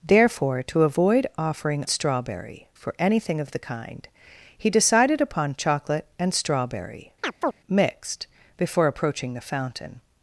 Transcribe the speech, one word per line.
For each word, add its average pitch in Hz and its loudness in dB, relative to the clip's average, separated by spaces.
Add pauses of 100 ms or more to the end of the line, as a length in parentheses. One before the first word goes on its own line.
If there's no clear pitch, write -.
Therefore, 160 4
to 160 2
avoid 185 4 (100)
offering 151 -4
strawberry 120 -4
for - -10
anything 185 0
of 143 -6
the - -6
kind, - -10 (480)
he - 0
decided 240 4
upon 151 -2
chocolate 151 -2 (120)
and 180 0
strawberry, 123 -4 (560)
mixed, - -2 (300)
before - 2
approaching 135 -4
the 120 -10
fountain. 127 -8 (220)